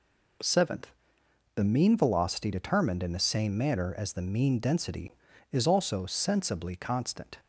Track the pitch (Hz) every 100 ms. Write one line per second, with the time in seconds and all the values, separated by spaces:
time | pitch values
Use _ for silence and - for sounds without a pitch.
0 | _ _ _ _ - 175 175 - - _
1 | _ _ _ _ _ - 101 120 196 226
2 | 135 87 87 - 107 92 - 202 170 90
3 | 90 87 - 110 107 101 143 107 90 -
4 | 87 - 90 107 135 123 127 170 - 82
5 | 90 _ _ - _ 135 117 190 - 98
6 | 95 - - 202 - 87 90 90 - 123
7 | - - - -